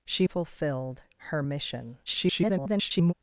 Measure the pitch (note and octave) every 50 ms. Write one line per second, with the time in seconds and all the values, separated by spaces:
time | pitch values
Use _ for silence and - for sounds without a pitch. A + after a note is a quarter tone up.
0 | _ - - - F#3 E3+ - F3+ E3+ - - - D#3 D3 C3+ C3 C3 C3 B2+ -
1 | - _ _ _ - - - D3+ C#3+ C#3+ C#3 C#3+ - - - A#2+ B2 A#2 B2 _
2 | _ - - - - F3+ - - G#3 G#3+ G3 F3+ - - G#3 G3+ - - - F#3+
3 | E3+ E3+ F3 _